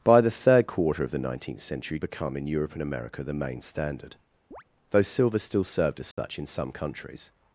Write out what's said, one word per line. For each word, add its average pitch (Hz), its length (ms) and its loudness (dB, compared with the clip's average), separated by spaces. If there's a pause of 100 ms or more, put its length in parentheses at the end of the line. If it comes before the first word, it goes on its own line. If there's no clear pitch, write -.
By 117 160 10
the 113 120 4
third 127 340 6
quarter 78 380 0
of 64 80 -2
the 71 80 -2
nineteenth 64 400 -6
century 78 400 -6
become 76 380 -4
in 71 100 -4
Europe 76 280 -2
and 80 80 -6
America 69 420 -6
the 71 100 -6
main 67 260 -4
standard, 69 540 -6 (760)
though 202 140 6
silver 117 340 2
still 101 260 0
served 78 360 0
as 65 80 -8
such - 320 -8
in 73 80 -8
some 67 240 -6
countries. - 580 -10 (240)